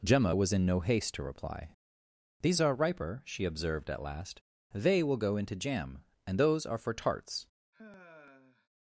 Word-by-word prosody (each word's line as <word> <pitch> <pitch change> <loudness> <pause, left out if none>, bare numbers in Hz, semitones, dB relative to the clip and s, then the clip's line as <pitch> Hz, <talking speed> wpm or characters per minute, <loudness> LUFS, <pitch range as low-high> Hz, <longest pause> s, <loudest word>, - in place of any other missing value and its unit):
Gemma 130 -6 +5
was 95 0 +3
in 95 -2 +4
no 90 0 +3
haste 110 +4 +1
to - - -6
reply. - - -9 0.7
"These 170 +2 +4
are 150 -3 +5
riper," 155 - -1
she 100 - -4
observed 80 -2 -3
at - - -5
last, 75 +6 -9 0.3
"they 175 - +4
will 140 -3 +2
go 105 -3 0
into 100 0 -4
jam, 75 - -4 0.2
and 95 0 -3
those 155 +1 +4
are 115 - -3
for 115 +1 -4
tarts. 115 - -3
105 Hz, 160 wpm, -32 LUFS, 90-140 Hz, 0.7 s, Gemma